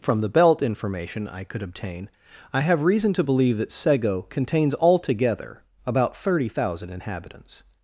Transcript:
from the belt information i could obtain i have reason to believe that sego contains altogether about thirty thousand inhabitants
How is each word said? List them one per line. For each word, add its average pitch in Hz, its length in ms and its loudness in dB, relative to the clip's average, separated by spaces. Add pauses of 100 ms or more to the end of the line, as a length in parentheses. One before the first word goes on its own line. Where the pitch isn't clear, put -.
from 110 200 0
the 107 80 -2
belt 160 340 4
information 101 640 -4
i 92 160 -10
could 101 180 -8
obtain 92 480 -10 (420)
i 135 100 0
have 156 240 2
reason 202 320 2
to 180 80 0
believe 131 360 2
that 110 140 -4
sego 110 520 0
contains 143 520 0
altogether 123 880 0 (240)
about 127 280 0
thirty 165 340 -2
thousand 90 420 -4
inhabitants - 720 -12 (220)